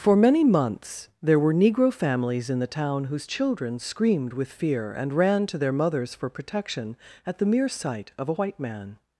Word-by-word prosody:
For 205 -2 +6
many 255 +10 +7
months 145 - +1
there 155 0 +5
were 155 +1 +4
negro 225 +8 +5
families 125 - -2
in 130 - -1
the 125 - -1
town 140 0 -3
whose 145 +2 -6
children 215 - -2
screamed 145 - 0
with 135 +1 -4
fear 130 -8 -3
and 135 +6 -5
ran 200 +5 +3
to 180 -3 -6
their 140 -3 0
mothers 140 -4 -1
for 130 - -7
protection 135 - -7 0.3
at 180 0 -7
the 205 - +2
mere 250 +6 +3
sight 130 - -7
of 135 +2 -7
a 160 - 0
white 195 0 -4
man. 105 -5 -9
150 Hz, 195 wpm, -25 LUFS, 125-200 Hz, 0.3 s, many